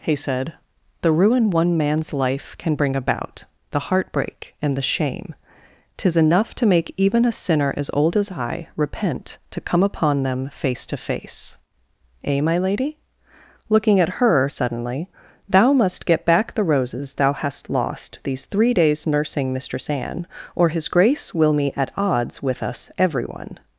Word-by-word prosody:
he 155 - +1
said, 140 +1 -3 0.5
"the 165 - +3
ruin 215 +8 +4
one 170 -1 +2
man's 155 +1 0
life 135 -1 -2
can 160 -2 -1
bring 140 -2 0
about, 135 -2 -3 0.2
the 145 0 -3
heartbreak, 185 0 -2
and 145 -2 0
the 135 - -2
shame! 135 - -2 0.6
'Tis 175 -3 +1
enough 170 +7 +3
to 245 - +1
make 170 -5 +3
even 195 +5 +3
a 240 - +3
sinner 150 -9 +1
as 145 -1 -3
old 155 +6 +2
as 205 -1 0
I, 165 +1 -5
repent, 150 -2 -3
to - - -5
come 175 +2 +2
upon 150 -8 +1
them 130 0 -3
face 130 -3 -4
to - - -4
face. - - -7 0.6
Eh, 140 0 0
my 165 +3 +2
lady?" 205 +12 -1 0.7
looking 215 -3 +5
at 180 +1 -1
her 150 - +4
suddenly, 125 +3 -3 0.4
"thou 200 +7 +6
must 225 -10 +1
get 165 -1 +2
back 170 +6 +3
the 215 - +1
roses 135 -4 -1
thou 140 0 +3
hast 140 -1 -5
lost - - -3
these 135 0 -4
three 225 +4 +2
days 155 -6 +3
nursing 150 -3 0
Mistress 130 +3 -3
Anne, 145 +5 -4 0.3
or 175 -1 +4
his 160 -1 +1
Grace 215 - +3
will 155 -2 +4
me 140 -1 +1
at 135 -1 -1
odds 185 -12 -1
with 130 -2 -2
us - - -5
every 155 -10 +1
one." - - -10
155 Hz, 170 wpm, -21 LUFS, 140-185 Hz, 0.7 s, thou